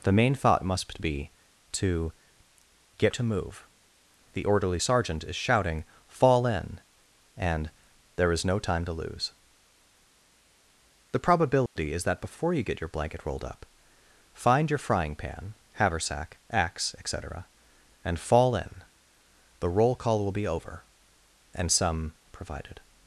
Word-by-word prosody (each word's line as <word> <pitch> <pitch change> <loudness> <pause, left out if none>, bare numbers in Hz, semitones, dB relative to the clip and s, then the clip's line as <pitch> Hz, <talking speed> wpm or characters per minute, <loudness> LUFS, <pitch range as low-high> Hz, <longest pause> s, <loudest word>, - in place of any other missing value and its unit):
The 95 - +3
main 115 +7 +6
thought 135 - +4
must 95 0 -3
be 75 -3 -4 0.4
to 85 -5 -1 0.9
"get - - +3
to 125 - -4
move." 105 -5 -4 0.7
The - - -5
orderly 95 -4 +2
sergeant 85 -8 +1
is 80 - -8
shouting 80 -1 +1 0.2
"Fall 125 -1 +6
in!" 120 - -3 0.6
and 80 -4 -2 0.5
there 90 -1 +4
is 85 - 0
no 95 +2 +1
time 85 -4 -1
to 85 - -5
lose. 80 -1 -5 1.8
The - - 0
probability 135 - +3
is 85 - -3
that 90 -1 0
before 170 +2 -3
you 140 -8 0
get - - -5
your - - -6
blanket - - -7
rolled - - -5
up, - - -12 0.7
find 135 +6 +4
your 145 - +2
frying 85 - -1
pan, 90 +7 -11 0.2
haversack, 85 -6 -1
axe, - - 0
et - - -13
cetera, - - -6 0.6
and 85 -2 -3
"fall 120 - +5
in," 100 - -7 0.8
the 90 - -1
roll 115 +7 +4
call 110 -4 +1
will 100 -1 -2
be 105 +2 -3
over, 80 -1 -6 0.7
and 85 -1 -1
some" 80 -4 +3 0.2
"provided. - - -13
95 Hz, 140 wpm, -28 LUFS, 80-120 Hz, 1.8 s, main